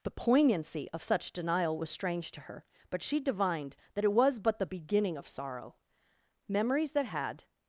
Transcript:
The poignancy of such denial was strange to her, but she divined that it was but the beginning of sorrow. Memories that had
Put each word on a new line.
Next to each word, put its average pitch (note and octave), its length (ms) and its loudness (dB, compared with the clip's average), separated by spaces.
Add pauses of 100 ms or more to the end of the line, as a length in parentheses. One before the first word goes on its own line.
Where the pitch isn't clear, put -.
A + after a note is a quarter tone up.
The - 80 -6
poignancy A3 800 2
of E3 120 -6
such - 280 0
denial F3 460 0
was D#3+ 140 -4
strange F3 400 -4
to C#3+ 100 -14
her, C#3+ 240 -14 (240)
but F3+ 140 -4
she D4+ 160 0
divined F#3 560 0 (180)
that G#3 120 0
it G3+ 80 4
was B3+ 260 4
but A3 200 0
the G3 60 0
beginning F3+ 540 0
of C3+ 100 -10
sorrow. C3 480 -8 (720)
Memories B3 460 0
that C#4 120 2
had D3 400 -6 (240)